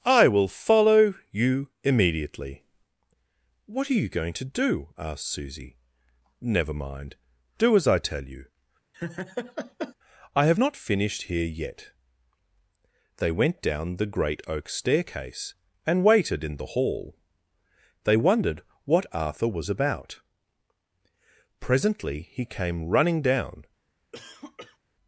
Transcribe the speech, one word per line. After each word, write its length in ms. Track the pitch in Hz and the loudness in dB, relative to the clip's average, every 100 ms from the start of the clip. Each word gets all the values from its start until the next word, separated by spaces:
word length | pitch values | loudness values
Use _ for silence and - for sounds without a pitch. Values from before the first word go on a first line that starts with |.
"I 240 | 247 262 160 | 4 6 8
will 200 | 101 98 | 6 2
follow 640 | - - 220 214 220 214 185 _ | -2 4 6 8 6 4 0 _
you 380 | 101 123 131 139 _ | -2 0 0 -4 _
immediately." 800 | 139 127 90 80 73 - 69 67 _ _ _ _ _ _ _ _ _ _ - | 2 4 4 2 -6 -8 -10 -12 _ _ _ _ _ _ _ _ _ _ -8
"What 220 | 233 277 | -6 0
are 80 | 247 | 0
you 100 | 104 | 0
going 240 | 85 82 | -2 -2
to 120 | - | -4
do?" 500 | 135 - 269 90 73 - | -8 -2 0 0 -6 -10
asked 300 | 80 73 - | -8 -6 -8
Susie. 500 | - 71 73 65 _ _ _ _ _ _ _ | -8 -8 -10 -14 _ _ _ _ _ _ _
"Never 320 | 120 98 73 | 0 0 0
mind. 440 | 73 69 69 71 - _ _ _ _ | -4 -8 -10 -14 -16 _ _ _ _
Do 160 | 233 | 4
as 120 | 214 131 | 4 4
I 120 | 92 | 2
tell 280 | - 73 67 | 0 -8 -8
you. 180 | 67 65 _ _ _ _ - 170 - - - 240 - - _ - _ _ _ - | -14 -18 _ _ _ _ -12 -10 -10 -10 -10 -10 -12 -14 _ -12 _ _ _ -4
I 120 | - 151 | 0 2
have 120 | 170 | 4
not 300 | 277 - - | 0 -2 -2
finished 380 | 98 104 - | 0 0 -4
here 220 | - 85 82 | -4 -2 -2
yet." 460 | 80 71 - - _ _ _ _ _ _ _ _ _ _ _ _ _ | -4 -8 -10 -20 _ _ _ _ _ _ _ _ _ _ _ _ _
They 120 | 87 | -2
went 300 | 85 139 - | 2 0 0
down 360 | 82 76 85 90 | -4 -4 -6 -4
the 180 | 104 | -4
great 260 | 95 76 76 - | -2 -2 -4 -6
oak 240 | 78 - | -8 -8
staircase 840 | - 120 151 - - 64 - - _ _ _ | -6 -2 -2 -2 -12 -12 -12 -16 _ _ _
and 200 | - 180 | -2 4
waited 380 | 196 220 - - | 6 6 4 -4
in 140 | 78 71 | -4 -6
the 160 | 65 | -4
hall. 460 | 123 127 62 50 _ _ _ _ _ _ _ _ _ | -2 -2 -4 -10 _ _ _ _ _ _ _ _ _
They 120 | - 110 | 2 4
wondered 460 | 143 233 117 78 _ _ - | 4 2 0 -4 _ _ 0
what 280 | 170 - | 0 0
Arthur 340 | 85 78 - 117 | -4 -4 -2 -2
was 200 | 90 78 | -2 -4
about. 520 | 104 143 82 - - _ _ _ _ _ _ _ _ _ _ _ _ _ _ | -2 -2 -4 -10 -20 _ _ _ _ _ _ _ _ _ _ _ _ _ _
Presently 600 | - 131 208 202 78 76 | 0 2 2 -2 -6 -6
he 240 | - - 120 | -8 -8 -8
came 420 | - 90 85 82 | -4 -4 -2 0
running 320 | 110 170 165 | 2 2 0
down. 460 | 135 131 71 - - _ _ _ _ - - - - - - _ _ _ | 0 0 -4 -12 -20 _ _ _ _ -20 -20 -20 -20 -20 -20 _ _ _